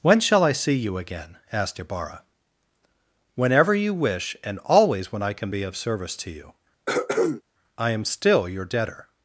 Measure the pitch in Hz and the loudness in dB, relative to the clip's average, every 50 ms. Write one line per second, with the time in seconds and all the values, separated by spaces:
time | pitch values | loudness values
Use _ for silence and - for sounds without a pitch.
0 | - 143 214 226 - - 220 196 175 151 135 - - 151 139 131 117 104 92 92 | 6 6 6 6 4 4 4 4 6 4 2 2 0 0 0 0 0 -2 -4 -4
1 | 87 - 90 82 80 80 90 - _ _ - 107 98 - - - 85 - 98 90 | -6 -6 -8 -10 -10 -14 -20 -20 _ _ -4 -4 -4 -4 -6 -12 -10 -8 -8 -8
2 | 82 76 - - _ _ _ _ _ _ _ _ _ _ _ _ _ _ _ _ | -8 -8 -10 -16 _ _ _ _ _ _ _ _ _ _ _ _ _ _ _ _
3 | _ _ _ _ _ _ _ - 127 127 131 139 165 196 208 202 208 214 202 175 | _ _ _ _ _ _ _ -2 2 4 6 6 6 4 2 0 0 -2 0 0
4 | 151 113 92 90 - - - - - 110 98 - - - 156 196 220 180 113 95 | 0 0 0 -2 -6 -8 -10 -10 -10 -10 -10 -8 -2 4 6 6 6 6 2 -2
5 | 92 - - 104 101 101 98 - 113 98 101 101 98 95 92 - - 117 113 98 | -4 -6 -6 -4 -4 -4 -4 -4 -6 -6 -4 -4 -4 -6 -8 -6 -4 -4 -4 -4
6 | 92 87 - - - 95 80 76 71 - _ _ _ _ _ _ _ - - - | -6 -10 -10 -10 -10 -12 -12 -12 -16 -18 _ _ _ _ _ _ _ -4 -2 -2
7 | - - - - - 330 - - _ _ _ _ _ _ _ - 113 117 113 107 | -2 0 0 0 2 0 -2 -6 _ _ _ _ _ _ _ -2 -2 -2 0 -2
8 | 107 - - _ - 202 208 120 90 90 92 95 95 90 - 117 113 - - - | -4 -6 -8 _ 2 4 4 4 2 0 -6 -6 -6 -2 -2 -2 -2 -2 -6 -16
9 | - _ _ _ | -20 _ _ _